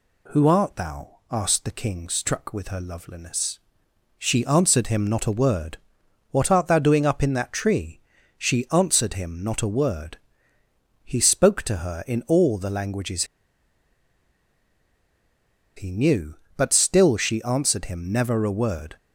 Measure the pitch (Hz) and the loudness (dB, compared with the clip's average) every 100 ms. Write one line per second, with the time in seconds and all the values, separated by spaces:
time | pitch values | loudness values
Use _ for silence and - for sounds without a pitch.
0 | _ _ - 147 147 180 202 - 85 71 | _ _ -2 2 4 4 0 -4 -8 -8
1 | - _ _ 117 95 - - - 113 87 | -14 _ _ -4 0 -2 -2 -4 -6 -6
2 | 85 - - 135 - 104 90 92 90 85 | -6 -6 -4 -6 -6 -10 -8 -8 -8 -12
3 | - 87 82 - - - _ _ _ _ | -12 -16 -10 -6 -6 -8 _ _ _ _
4 | _ _ - 123 120 151 185 127 107 110 | _ _ -2 0 2 2 4 2 2 0
5 | 101 113 - 104 135 92 80 - _ _ | 0 0 -2 0 0 0 -6 -14 _ _
6 | _ _ _ 135 131 190 170 165 147 151 | _ _ _ -2 4 2 4 2 4 4
7 | 147 - 139 127 - - 220 165 82 - | 2 0 0 0 -4 -2 0 0 -4 -14
8 | _ _ _ _ - 120 123 165 185 - | _ _ _ _ -2 -2 2 2 2 0
9 | 113 95 87 85 101 110 107 110 143 80 | 0 -4 -8 -6 -4 -2 -2 0 -2 -2
10 | 78 - _ _ _ _ _ _ _ _ | -10 -18 _ _ _ _ _ _ _ _
11 | - 123 - - 190 196 - 95 85 85 | -6 0 2 6 4 4 -4 -4 -4 -8
12 | 110 120 - 170 165 104 98 101 101 98 | -4 -6 2 4 4 0 -4 -4 -4 -6
13 | 95 90 - _ _ _ _ _ _ _ | -6 -6 -6 _ _ _ _ _ _ _
14 | _ _ _ _ _ _ _ _ _ _ | _ _ _ _ _ _ _ _ _ _
15 | _ _ _ _ _ _ _ - 95 92 | _ _ _ _ _ _ _ -12 -8 0
16 | 151 120 76 - _ - 135 - - 180 | 2 2 -2 -14 _ -4 0 2 4 6
17 | 185 107 - 110 120 131 147 98 - 87 | 6 4 -2 -4 -2 0 0 -2 -4 -6
18 | 87 113 120 113 107 98 120 82 76 - | -2 0 0 0 0 0 -2 -2 -8 -18
19 | _ | _